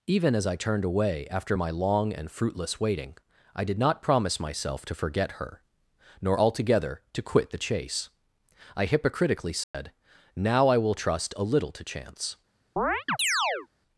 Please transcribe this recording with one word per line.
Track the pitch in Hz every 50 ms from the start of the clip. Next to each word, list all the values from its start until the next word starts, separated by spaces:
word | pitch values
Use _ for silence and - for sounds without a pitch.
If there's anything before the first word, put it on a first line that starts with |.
| _
Even | - 185 202 170 147 120
as | 107 98
I | 98 90
turned | 85 - 110 107 104 95
away | 90 87 101 107 104 85 73 69 -
after | 92 95 - - 104
my | 92 85 82
long | 82 85 92 98 101 104 107 107 92
and | 71 78 78
fruitless | - - 117 117 - 90 87 - - -
waiting, | 110 107 101 76 67 69 78 - _ _ _ _ _ _ _
I | - 101
did | 95 98
not | 101 123 147 160 -
promise | - - 143 127 104 90 - -
myself | 82 76 73 - - 71 67 65 -
to | - 82
forget | - - 78 73 95 95 -
her, | - - - - - - _ _ _ _ _ _ _ _ _ - - -
nor | - 95 98
altogether | - 107 113 - - 110 117 117 101 78 67 69 - _ _
to | - -
quit | - - - - - -
the | -
chase. | - - - 117 87 65 - - - - - _ _ _ _ _ _ _ _ _ _ - - -
I | - 101
hypocritically | 92 147 151 - 139 - - 180 156 113 - - - 82
said, | - - _ - 69 69 - _ _ _ _ _ _ _ _ _
'Now | 90 95 110 117 127 139
I | 135 127
will | 120 110 107 104
trust | - - 98 82 82 - - -
a | - 101
little | 104 127 147 87 71
to | - - -
chance.' | - - 76 65 67 73 - - - - _ _ _ _ _ _ _ _ 196 247 302 392 453 587 - - - - 1077 1077 1077 - 880 - - 403 _ _ _ _ _ _